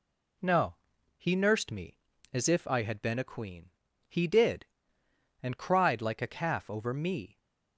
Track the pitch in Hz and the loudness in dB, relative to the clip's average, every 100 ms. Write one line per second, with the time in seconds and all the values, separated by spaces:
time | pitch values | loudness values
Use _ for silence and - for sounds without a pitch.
0 | _ _ _ _ 180 170 98 - _ _ | _ _ _ _ 2 2 2 -4 _ _
1 | _ _ 175 185 202 214 - 107 82 _ | _ _ 0 2 4 2 0 -8 -10 _
2 | _ _ _ 127 139 170 - 127 104 107 | _ _ _ -2 2 0 0 -2 -2 -4
3 | 113 117 131 - 104 87 85 _ _ _ | -4 -4 -6 -8 -10 -12 -20 _ _ _
4 | _ 170 170 214 220 87 - _ _ _ | _ -2 4 4 4 0 -12 _ _ _
5 | _ _ _ _ 127 - - 185 175 117 | _ _ _ _ -8 -8 2 4 4 2
6 | 110 113 120 - 165 117 - 107 117 135 | -4 -4 -6 -4 -2 -2 -4 -6 -4 -4
7 | 170 170 92 _ _ _ _ | -4 -4 -8 _ _ _ _